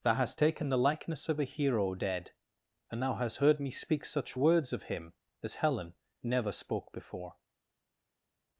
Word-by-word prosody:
Thou 115 -2 +4
hast 125 0 0
taken 150 -1 +2
the 130 - +2
likeness 150 +4 +2
of 155 -1 -1
a - - +3
hero 125 -9 0
dead, 95 -1 -4 0.6
and 115 +2 -5
thou 130 -2 0
hast 120 -2 -1
heard 150 +1 +5
me 140 -1 -3
speak 155 +3 0
such 135 -3 -1
words 155 +1 +4
of - - -4
him 80 0 -7 0.3
as - - 0
Helen 115 - -1 0.3
never 120 -3 0
spoke - - -3
before. 90 -1 -10
130 Hz, 170 wpm, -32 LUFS, 110-150 Hz, 0.6 s, heard